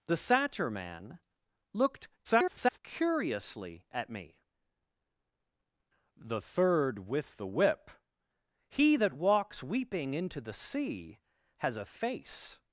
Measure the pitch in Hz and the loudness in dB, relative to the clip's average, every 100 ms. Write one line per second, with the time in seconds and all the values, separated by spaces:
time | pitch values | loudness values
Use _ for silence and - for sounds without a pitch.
0 | - 165 - 254 277 - 143 104 90 85 | 0 -2 4 2 2 -2 -2 -2 -6 -10
1 | 101 170 _ _ _ _ _ 202 247 - | -14 -18 _ _ _ _ _ 0 0 0
2 | - _ - 226 370 - 254 - - - | -20 _ 2 4 4 2 0 0 -16 0
3 | 339 320 175 104 - 113 92 85 _ 127 | 2 2 0 -2 -4 -8 -10 -10 _ -6
4 | 117 107 80 _ _ _ _ _ _ _ | -4 -8 -10 _ _ _ _ _ _ _
5 | _ _ _ _ _ _ _ _ _ _ | _ _ _ _ _ _ _ _ _ _
6 | _ _ 113 110 - - 185 170 135 101 | _ _ -4 -4 -2 2 4 4 2 -2
7 | 95 139 - - 98 104 190 - - - | -4 -4 -4 -8 -4 4 4 2 -8 -20
8 | _ _ _ _ _ _ _ - 302 294 | _ _ _ _ _ _ _ 2 4 6
9 | 208 135 180 208 196 - 131 240 254 185 | 2 2 4 4 2 -10 -4 -4 -2 -4
10 | 135 143 180 143 110 104 - 277 277 104 | -2 -2 -2 -4 -8 -8 -4 -4 -2 -4
11 | 82 85 _ _ _ _ 143 110 101 - | -8 -16 _ _ _ _ -2 -2 -8 -4
12 | 233 262 - - - - _ | -4 -4 -10 -14 -14 -16 _